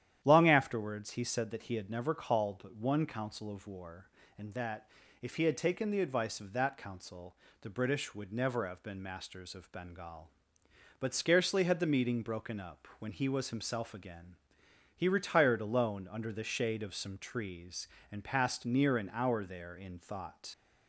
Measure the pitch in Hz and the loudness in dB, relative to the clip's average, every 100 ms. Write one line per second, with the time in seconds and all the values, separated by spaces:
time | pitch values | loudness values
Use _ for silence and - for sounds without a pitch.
0 | _ _ 135 160 170 143 - 117 104 107 | _ _ 8 10 10 8 4 -4 -4 -6
1 | 107 - 120 - 110 110 - 113 101 113 | -6 -6 -2 -2 -2 -6 -4 -4 -2 -4
2 | 123 156 - 113 104 95 95 107 120 147 | -2 -4 2 2 2 -4 -14 -4 0 2
3 | 151 113 107 - 107 101 104 92 87 85 | 0 -4 -6 -6 -10 -10 -10 -12 -12 -14
4 | - _ - - 104 110 117 107 _ - | -20 _ -20 -12 -8 -4 -4 -6 _ -20
5 | - _ 123 - 160 151 170 175 214 202 | -20 _ -8 2 2 2 0 0 -2 0
6 | 165 127 110 - 101 113 135 - 101 92 | 0 0 -2 -6 -6 0 0 -2 -12 -12
7 | - 90 87 _ - _ 117 98 127 139 | -14 -14 -14 _ -20 _ -10 0 0 0
8 | - 104 101 110 131 120 92 90 107 98 | -4 -8 -6 0 0 0 -2 -6 -10 -8
9 | 95 92 - 95 90 95 - 92 87 87 | -8 -8 -10 -14 -12 -14 -12 -12 -12 -12
10 | 85 82 80 _ _ _ _ - - _ | -12 -14 -18 _ _ _ _ -20 -20 _
11 | 131 - - 175 175 196 175 175 170 139 | -4 0 6 6 6 2 4 4 4 4
12 | 123 120 110 110 - 107 90 - - - | 4 0 -2 -6 -4 -8 -8 -14 -20 -12
13 | 110 98 135 135 127 113 - 117 117 101 | -10 -2 0 0 -2 -6 -4 -4 -6 -10
14 | 92 85 87 90 _ _ _ _ _ _ | -14 -14 -16 -20 _ _ _ _ _ _
15 | 180 190 196 170 139 113 107 123 117 101 | 2 2 4 6 8 6 2 2 2 -2
16 | 92 110 110 104 107 - 117 110 107 - | -6 -6 -4 -4 -4 -2 0 0 -4 -8
17 | 101 95 - 120 101 87 87 - - - | -8 -10 -8 -6 -6 -8 -10 -12 -12 -18
18 | - 104 - 135 127 - 123 127 143 120 | -12 -10 -2 0 2 0 2 4 6 4
19 | 98 113 127 113 95 90 87 87 95 87 | 0 0 0 0 -2 -8 -10 -10 -10 -12
20 | - 101 85 - - - _ _ | -8 -8 -8 -12 -18 -18 _ _